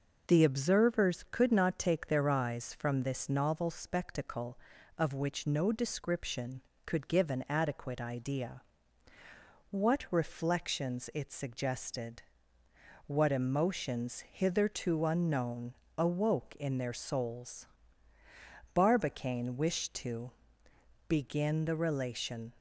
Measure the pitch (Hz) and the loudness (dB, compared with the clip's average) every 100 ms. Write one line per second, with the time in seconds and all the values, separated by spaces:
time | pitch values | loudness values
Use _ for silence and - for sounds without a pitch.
0 | _ _ - 170 156 135 143 196 233 226 | _ _ 4 6 6 4 4 6 6 6
1 | 190 175 - - 247 214 185 - 180 160 | 2 2 -8 0 4 6 4 2 0 0
2 | - 151 143 139 120 120 - - 147 135 | 2 2 2 2 0 -4 -8 -4 -2 0
3 | 127 127 - 139 147 160 170 - - 180 | -2 -4 -2 0 0 0 -4 -6 -4 -4
4 | - - - 127 120 123 - - - - | -4 -8 -6 -8 -8 -12 -20 -20 -20 -2
5 | 156 135 143 - 151 147 190 226 240 - | -2 0 -4 -2 -2 0 0 0 -4 -4
6 | - 175 - - 120 131 _ _ - 160 | -4 -4 -4 -6 -6 -10 _ _ -4 -4
7 | - 175 160 131 - 151 156 - - 123 | 2 2 2 -2 -2 0 0 -2 -8 -6
8 | 120 120 117 139 123 127 _ _ _ _ | -6 -6 -4 -4 -6 -10 _ _ _ _
9 | - - - - - - _ 196 214 277 | -20 -20 -20 -20 -20 -20 _ 0 2 2
10 | - 170 156 - 165 175 - - 135 123 | 2 0 0 -2 0 0 -2 -4 -2 -4
11 | - 156 135 - 131 117 135 127 - - | -6 -8 -8 -8 -8 -4 -2 -2 -6 -8
12 | 117 117 - _ _ _ _ _ - - | -10 -12 -20 _ _ _ _ _ -20 -20
13 | - 143 151 135 127 139 175 - - 120 | -4 2 4 2 2 2 0 -2 -4 -4
14 | 123 - - - 185 185 208 - - 160 | -4 -8 -16 -2 0 2 2 0 0 2
15 | 160 170 170 143 123 120 120 - _ - | 2 2 2 2 0 -4 -10 -12 _ 0
16 | 170 175 220 151 - - 143 131 123 117 | 0 2 2 0 -2 -6 -2 -2 -2 -6
17 | - 139 120 120 123 - - _ - _ | -4 -2 -2 -6 -12 -16 -20 _ -20 _
18 | - _ - - - - - - 196 240 | -20 _ -20 -20 -20 -20 -2 4 6 6
19 | 151 - 131 123 123 123 160 - - - | 2 -2 -4 -2 -4 0 -2 -2 -6 -8
20 | 127 117 123 - _ _ - _ - - | -6 -6 -8 -16 _ _ -20 _ -20 -20
21 | _ 156 127 147 151 156 160 160 165 143 | _ 0 0 0 2 0 0 0 0 0
22 | 127 113 - 117 113 - | -2 -4 -8 -8 -10 -12